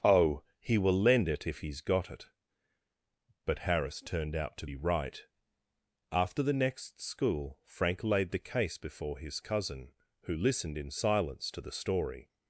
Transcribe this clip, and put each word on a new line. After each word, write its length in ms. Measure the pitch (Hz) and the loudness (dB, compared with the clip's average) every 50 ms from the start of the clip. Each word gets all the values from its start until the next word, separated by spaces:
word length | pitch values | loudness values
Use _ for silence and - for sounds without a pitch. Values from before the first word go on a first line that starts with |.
| - | 8
"Oh, 400 | 107 98 92 85 78 73 71 _ _ _ _ | 8 8 8 6 6 2 -2 _ _ _ _
he 200 | _ - 117 107 | _ 0 2 4
will 200 | 92 95 92 95 | 4 4 4 6
lend 300 | 101 120 127 123 95 80 | 6 6 6 4 4 0
it 160 | 76 - - | -2 -2 -4
if 140 | 82 - - | -8 -6 -6
he's 220 | - 78 71 69 | -8 -8 -8 -6
got 280 | _ - 92 92 90 - | _ 0 0 0 0 -4
it." 200 | 69 - - _ _ _ _ _ _ _ _ _ _ _ _ _ _ _ _ _ _ _ _ _ _ _ _ | -12 -16 -16 _ _ _ _ _ _ _ _ _ _ _ _ _ _ _ _ _ _ _ _ _ _ _ _
But 140 | - 76 - | -2 -2 -2
Harris 420 | - 92 87 82 71 69 - - | 0 0 2 2 2 -2 -6 -10
turned 340 | - - 92 85 78 78 76 | -8 -4 -4 -2 -2 -2 -2
out 220 | 78 76 - _ | -4 -4 -4 _
to 100 | - | -10
be 140 | - 76 71 | -10 -10 -10
right. 480 | 65 73 87 85 78 71 64 - - - _ _ _ _ _ _ _ _ _ _ _ _ _ _ _ _ _ | -4 0 0 0 0 0 -4 -8 -12 -18 _ _ _ _ _ _ _ _ _ _ _ _ _ _ _ _ _
After 300 | - 90 90 90 - - | 0 0 0 2 0 -2
the 100 | 135 139 | 0 0
next 480 | 143 135 131 131 - - - - _ - | 2 2 0 0 0 -6 -16 -16 _ -14
school 600 | - - - - 143 117 87 73 71 69 - _ _ | -14 -14 -4 0 0 0 0 0 -4 -6 -10 _ _
Frank 400 | _ - - 92 87 90 - - | _ -4 0 0 0 2 0 2
laid 260 | 110 104 98 98 87 | 2 4 2 2 0
the 160 | - 92 _ | -2 -6 _
case 320 | - - 127 107 85 - - | -2 -2 -2 -2 -2 -4 -10
before 400 | - - - - 73 76 71 67 | -10 -12 -10 -6 -6 -6 -6 -6
his 220 | 78 76 - - | -8 -10 -10 -10
cousin, 540 | - - 107 107 90 - 73 65 64 64 _ _ _ _ _ _ | -6 -2 -2 -2 -2 -4 -8 -10 -12 -16 _ _ _ _ _ _
who 140 | _ - 85 | _ -4 -2
listened 400 | 80 92 135 127 - - 82 73 | 2 2 0 0 0 -4 -6 -6
in 140 | 76 71 71 | -6 -8 -8
silence 600 | - - - 107 107 104 90 71 67 - - - | -6 -2 0 2 2 2 0 -2 -4 -8 -10 -10
to 100 | - - | -10 -10
the 100 | - - | -12 -10
story. 560 | - - - - 95 90 78 65 65 64 - _ _ _ _ | -12 -6 -4 -2 0 0 0 -2 -6 -10 -14 _ _ _ _